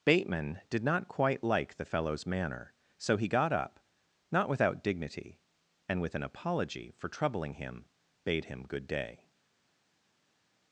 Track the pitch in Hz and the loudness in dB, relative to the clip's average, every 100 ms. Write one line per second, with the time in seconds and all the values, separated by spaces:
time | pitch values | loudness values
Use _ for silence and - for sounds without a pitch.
0 | - 170 - 82 73 80 - 113 123 175 | 8 6 4 -2 -2 -6 -4 -2 2 0
1 | - - 135 135 113 101 71 - - 85 | -2 0 2 2 2 2 0 -8 -2 0
2 | 80 76 90 92 85 62 58 _ _ _ | 0 -2 -2 -2 -2 -4 -12 _ _ _
3 | - 107 107 117 156 107 65 - _ _ | 2 2 4 2 2 0 -2 -10 _ _
4 | _ _ _ 165 196 135 104 - 101 87 | _ _ _ 0 2 4 4 4 -2 0
5 | 73 - - - _ _ _ _ - 92 | -4 -6 -12 -18 _ _ _ _ -2 0
6 | 85 80 69 - 170 175 87 64 60 - | 0 -2 -4 -6 -4 -2 -2 -6 -12 -8
7 | - - 151 107 76 71 67 62 - _ | -8 -2 -2 -2 -4 -6 -8 -10 -16 _
8 | _ _ - 82 73 64 67 71 67 76 | _ _ 0 0 -2 -10 -6 -8 -4 -4
9 | 58 60 _ _ _ _ _ _ _ _ | -4 -10 _ _ _ _ _ _ _ _
10 | _ _ _ _ _ _ _ | _ _ _ _ _ _ _